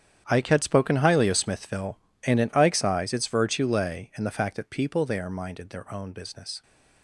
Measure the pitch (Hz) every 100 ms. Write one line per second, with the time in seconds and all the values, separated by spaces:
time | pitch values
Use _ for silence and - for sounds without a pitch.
0 | _ _ - 120 - 151 - 139 131 139
1 | 151 170 107 92 - 95 - 95 98 -
2 | _ _ - 120 117 143 160 - 101 90
3 | 95 123 - 113 113 - 131 110 90 82
4 | - - 107 - 101 - - - 139 170
5 | 139 101 90 92 92 90 90 92 - 101
6 | 98 95 87 - 92 - _ _ _ _